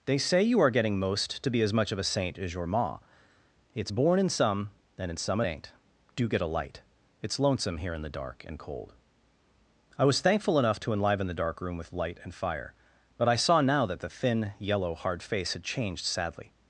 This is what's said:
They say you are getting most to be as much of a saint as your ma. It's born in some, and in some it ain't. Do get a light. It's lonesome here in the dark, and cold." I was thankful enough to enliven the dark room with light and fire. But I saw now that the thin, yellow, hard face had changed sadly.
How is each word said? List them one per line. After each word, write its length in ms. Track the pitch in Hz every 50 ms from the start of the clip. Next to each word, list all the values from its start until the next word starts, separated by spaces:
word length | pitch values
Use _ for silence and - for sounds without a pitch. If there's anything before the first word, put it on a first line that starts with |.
| _
They 120 | - 135
say 240 | 139 - - 180 180
you 180 | 208 233 247 220
are 120 | 160 131
getting 260 | 113 123 107 110 101
most 460 | 95 95 95 98 101 - - - - -
to 80 | 135
be 100 | 117 117
as 120 | 110 101 104
much 180 | 113 107 -
of 80 | 110 95
a 40 | 92
saint 360 | - - 107 92 90 80 87
as 140 | 95 87 82
your 120 | 90 87
ma. 320 | 82 95 117 117 76 55 - - _ _ _ _ _ _ _ _ _ _ _ _ _ _
It's 160 | 113 98 -
born 280 | 101 113 135 165 180
in 120 | 190 196 175
some, 400 | - - 135 110 98 101 104 107 - _ _ _ _
and 140 | - 92 87
in 60 | 85
some 240 | - - - 95 107
it 60 | 120
ain't. 280 | 90 78 73 - - - _ _ _ _ _ _ _ _
Do 120 | - 120 107
get 140 | 113 98
a 40 | 90
light. 360 | 80 80 80 71 65 - - _ _ _ _ _ _ _ _
It's 180 | - 104 - -
lonesome 380 | 135 143 135 - - 104 87 80
here 160 | 90 90 82
in 80 | 78
the 80 | 78 76
dark, 340 | 71 73 67 65 65 _ -
and 120 | - 78 -
cold." 340 | - - 71 58 50 50 - _ _ _ _ _ _ _ _ _ _ _ _ _ _ _ _ _ _ _ - -
I 60 | 135
was 160 | 143 131 -
thankful 380 | - 185 208 208 - - 170 147
enough 200 | 123 110 104 -
to 120 | - 123
enliven 360 | 110 101 101 101 104 98 98 92
the 140 | 82 85
dark 200 | 82 82 80 -
room 160 | 92 90 87 85
with 160 | 82 - -
light 240 | 87 82 85 87 -
and 120 | - 95 90
fire. 400 | - - 87 80 71 60 65 - _ _ _ _ _ _ _ _
But 140 | - 123 127
I 60 | 120
saw 260 | 113 - - 170 160
now 240 | 139 127 143 147 123
that 140 | 95 87 -
the 100 | - 85
thin, 420 | - - - 127 117 113 110 104 101 -
yellow, 360 | 104 98 104 101 92 85 82
hard 280 | - - 98 90 85
face 320 | - - 113 101 87 - -
had 100 | 92 -
changed 400 | - - 139 117 98 87 80 -
sadly. 480 | - - 95 87 82 78 - - - _ _ _